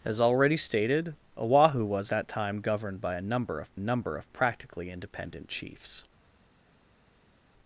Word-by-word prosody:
As 110 +1 -2
already 130 +6 +6
stated, 150 +5 +1 0.2
Oahu 135 0 +6
was 100 0 -2
that 110 - -1
time 105 -1 -3
governed 105 -3 -3
by 90 - -3
a 90 - -6
number 120 +3 -2
of - - -12
number 120 +3 -2
of - - -12
practically 85 +1 -2
independent 90 +3 -12
chiefs. - - -5
110 Hz, 135 wpm, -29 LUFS, 100-125 Hz, 0.2 s, already